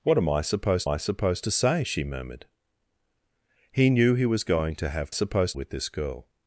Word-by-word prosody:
"What 160 - +4
am 85 - +2
I 75 0 +1
supposed 95 -2 0
I 75 +1 -1
supposed 95 +1 -2
to - - -2
say?" - - +3
she - - -2
murmured. 65 -3 -10 1.2
He 130 0 +5
knew 120 0 +5
he 125 0 +2
was 115 -2 +1
going 80 -5 0
to 80 - -4
have 75 -1 -6
supposed 100 -6 -1
with 70 0 -10
this - - -4
girl. - - -7
90 Hz, 195 wpm, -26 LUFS, 75-110 Hz, 1.2 s, He